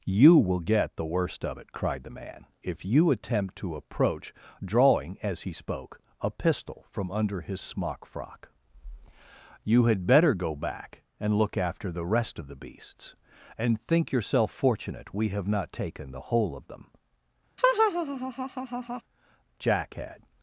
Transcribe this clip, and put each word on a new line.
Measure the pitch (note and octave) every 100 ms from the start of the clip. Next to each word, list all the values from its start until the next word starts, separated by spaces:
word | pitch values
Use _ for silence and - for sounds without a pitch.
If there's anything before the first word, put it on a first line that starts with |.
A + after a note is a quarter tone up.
"You | - G2 D3
will | E3+ F#2 F2+
get | F2 G#2+ E2
the | -
worst | D#2+ F2+ F2+ -
of | D#2 C2
it," | -
cried | - F2 C2+
the | C2
man, | B2 A#2 - - _
"if | F#2 F2
you | F#2+ B2+ E3+
attempt | A#2 - A2+ F#2+ -
to | F#2+
approach," | D2+ - - C3 D#2 - - - -
drawing, | F#2+ A2 C3+ F#2 D2 G2
as | G#2 F2+
he | F#2+
spoke, | E2 - D2+ C2 - _ _
a | G#2+
pistol | - E3 D3+ - - _
from | - F#2
under | G#2 G#2+ G2
his | E2 F#2+
smock | - - E2+ C2+
frock. | - - A#1+ - - _ _ - - - - - - - - -
"You | - A#2+ A#2
had | G#2 F2+
better | C#3 E3+
go | G2 F2
back | D2 D#2 - - - _ _
and | G#2 G#2
look | G#2 G#2
after | F2+ - F#2+
the | E2+
rest | E2+ A2+ A#2 -
of | C#2
the |
beasts, | C2+ B1+ - - - - - _ - - -
and | A#2+ A#2
think | - E3+ D#3
yourself | B2+ - B2+ G#2+
fortunate | - C3+ A2 - - -
we | G2+ G#2+
have | G2+ F#2
not | G#2 E2+
taken | - F#2 - C#2
the | C2 -
whole | A#2+ G2
of | C#2 -
them." | - - _ _ _ _ _ _ - B4+ A4 A4 F4 C#4+ C4+ C4 B3 C4 - C4 B3 B3 A#3+ _ _ _ _ _ _
Jack | A#2 G2 E2
had | - C2+ - _ _